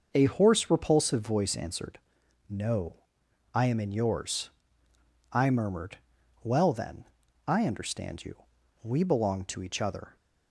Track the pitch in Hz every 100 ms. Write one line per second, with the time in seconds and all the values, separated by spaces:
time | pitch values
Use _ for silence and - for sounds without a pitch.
0 | _ 143 139 - 208 214 - 160 - 151
1 | - 131 110 107 98 - 82 - - -
2 | _ _ _ _ _ 101 107 113 82 -
3 | _ _ _ _ _ 117 127 113 104 101
4 | 117 85 - - - _ _ _ _ _
5 | _ _ _ 123 135 127 104 90 80 -
6 | _ _ _ _ 113 131 180 117 - -
7 | - _ _ _ - 185 190 101 - -
8 | - 82 - - _ _ _ _ 110 131
9 | 185 135 104 95 92 - 92 - 104 95
10 | - _ _ _ _